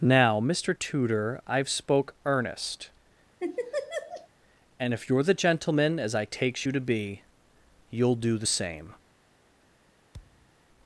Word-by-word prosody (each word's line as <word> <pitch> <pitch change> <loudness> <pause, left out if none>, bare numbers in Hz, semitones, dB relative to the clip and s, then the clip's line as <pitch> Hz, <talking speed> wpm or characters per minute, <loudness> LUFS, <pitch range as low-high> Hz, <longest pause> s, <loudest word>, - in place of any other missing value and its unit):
Now, 125 -4 +7
Mister 175 - +1
Tudor, 120 -8 -1
I've 135 +2 0
spoke 140 -1 +1
earnest; 135 -3 -2 1.9
and 125 -1 -1
if 115 - -7
you're 130 +1 +4
the 195 - +5
gentleman 165 -3 +2
as 105 +2 -3
I 105 -2 0
takes 125 +5 -2
you 135 - -1
to 140 - 0
be, 105 -6 -3 0.7
you'll 125 +2 +2
do 115 -1 0
the 110 0 -4
same.' 85 -7 -1
125 Hz, 115 wpm, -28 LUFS, 110-140 Hz, 1.9 s, Now